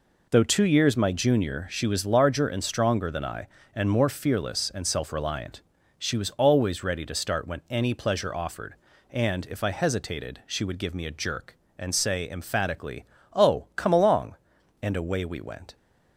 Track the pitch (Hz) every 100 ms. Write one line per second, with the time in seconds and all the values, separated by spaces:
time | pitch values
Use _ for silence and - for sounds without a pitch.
0 | _ _ _ 120 113 - 202 151 151 120
1 | 101 90 123 120 82 69 98 - 117 101
2 | 101 117 143 131 143 95 - - 113 113
3 | 90 78 67 57 - _ _ - 101 107
4 | 139 - 151 113 65 - - 98 82 90
5 | 76 78 76 73 52 - _ _ _ _
6 | - 113 101 - 135 147 107 87 95 82
7 | 76 76 - 85 80 82 _ 120 123 117
8 | 113 98 92 85 85 - 50 - _ _
9 | _ 120 117 90 - - 104 - 175 113
10 | - 80 62 - - - 98 92 90 87
11 | 80 76 90 71 - _ _ - 90 -
12 | 107 92 85 90 - 113 95 80 73 60
13 | - _ _ - 185 80 - - 202 170
14 | 208 123 60 - _ _ _ _ 104 92
15 | 85 95 87 78 55 53 - - _ _
16 | _